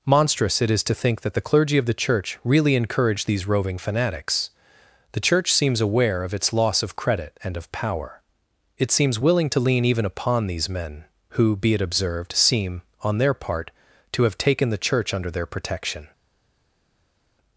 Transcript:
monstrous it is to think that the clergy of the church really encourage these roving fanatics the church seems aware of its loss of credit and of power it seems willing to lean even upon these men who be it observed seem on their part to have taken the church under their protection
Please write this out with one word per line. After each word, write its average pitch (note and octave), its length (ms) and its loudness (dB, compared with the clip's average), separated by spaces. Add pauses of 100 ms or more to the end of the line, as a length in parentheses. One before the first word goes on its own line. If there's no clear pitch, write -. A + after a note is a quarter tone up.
monstrous C#3 580 2
it A2 80 2
is G#2+ 100 2
to - 140 0
think A#2 260 -2
that - 140 -4
the A2 60 2
clergy D3+ 360 2
of B2+ 80 2
the A#2 80 0
church - 500 -2
really D3 300 4
encourage A#2 520 0
these G2 200 0
roving G2 320 0
fanatics G#2 720 -4 (640)
the - 80 -4
church F3 340 2
seems C3 260 2
aware G#2+ 440 2
of F#2 100 -4
its - 180 -2
loss A2+ 300 2
of G2+ 140 -6
credit F2 480 -4
and F2+ 140 -4
of D#2+ 160 -10
power F2+ 480 -6 (560)
it B2+ 140 -2
seems C3 280 2
willing D#3+ 320 2
to C#3 100 0
lean B2 240 2
even A2+ 220 2
upon A#2 400 -2
these E2+ 220 -4
men E2 380 -8 (240)
who A2 260 2
be G#2+ 180 2
it G2+ 80 0
observed F2 540 -4
seem F#2 460 0 (200)
on G#2 160 0
their C3 160 2
part E2+ 380 -6 (400)
to - 100 0
have A2+ 160 2
taken C3+ 320 2
the G#2+ 80 -2
church - 340 -2
under F2 200 -4
their E2+ 140 -4
protection - 600 -8 (1500)